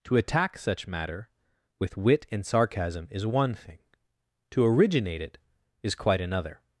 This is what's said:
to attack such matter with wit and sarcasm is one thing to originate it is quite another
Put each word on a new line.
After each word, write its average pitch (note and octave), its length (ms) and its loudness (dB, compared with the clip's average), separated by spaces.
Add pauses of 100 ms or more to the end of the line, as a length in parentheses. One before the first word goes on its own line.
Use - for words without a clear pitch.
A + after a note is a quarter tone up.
to B2 120 2
attack D#3+ 400 0
such - 300 -6
matter E2+ 420 -8 (500)
with - 180 -4
wit A2+ 340 2
and G2+ 140 -6
sarcasm F2 640 0
is G2 140 -6
one B2+ 280 0
thing - 260 -16 (720)
to B2 140 4
originate A2+ 560 2
it - 160 -10 (460)
is G#2 120 -2
quite F#2+ 260 2
another F2 400 -4 (180)